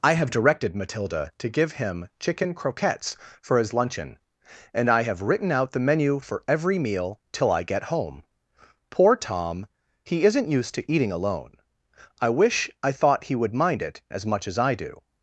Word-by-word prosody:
I 160 - +7
have 155 -6 +1
directed 145 +1 +3
Matilda 100 0 -5
to 120 - -4
give 155 +7 +1
him 90 -8 -6
chicken 175 +1 -2
croquettes 135 -7 -2 0.2
for 125 - +2
his 110 -2 -1
luncheon, 120 +1 -2 0.6
and 120 +1 +2
I 115 0 +6
have 105 -6 -4
written 195 - +1
out 130 -2 +1
the 130 - -1
menu 140 +1 +3
for 140 - -7
every 180 +5 +2
meal 100 - -3
till - - +2
I - - +2
get - - -3
home. - - -4 0.7
Poor - - +7
Tom! 90 +2 -5 0.4
He 170 0 0
isn't 235 - +4
used 130 -5 0
to - - -5
eating 135 -10 +2
alone. 95 +4 -4 0.7
I - - +2
wish 225 - +3
I 135 - +1
thought 140 +1 +3
he 135 - -2
would 115 -2 -1
mind 125 - +2
it - - -7
as 100 +1 -8
much 105 -2 -2
as - - -6
I - - +3
do. - - -10
125 Hz, 185 wpm, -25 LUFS, 105-155 Hz, 0.7 s, I